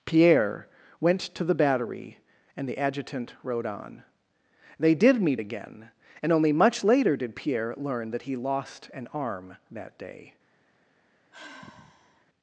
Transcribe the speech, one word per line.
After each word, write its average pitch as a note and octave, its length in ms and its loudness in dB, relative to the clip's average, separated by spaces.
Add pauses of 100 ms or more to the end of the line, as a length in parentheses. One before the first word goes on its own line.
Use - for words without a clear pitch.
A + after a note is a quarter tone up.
Pierre C#3 600 4 (320)
went F3+ 220 2
to - 220 -8
the E3 120 2
battery A2+ 600 -2 (380)
and C#3 120 -6
the B2 100 -6
adjutant C3+ 560 -6 (100)
rode A#2+ 220 -4
on. A2+ 380 -10 (760)
They D#3+ 160 4
did A#3 260 6
meet C#3+ 200 0
again, G#2+ 520 -12 (320)
and D#3+ 100 2
only D#3 200 4
much F#3+ 300 4
later G#3+ 320 4
did A#2+ 200 -6
Pierre A#2 420 -4
learn B2 340 -6
that A#2 120 -6
he C3+ 120 -6
lost C3 580 -6
an B2 200 -12
arm G#2 440 -8 (140)
that G#2+ 260 -14
day. F#2+ 360 -16 (2000)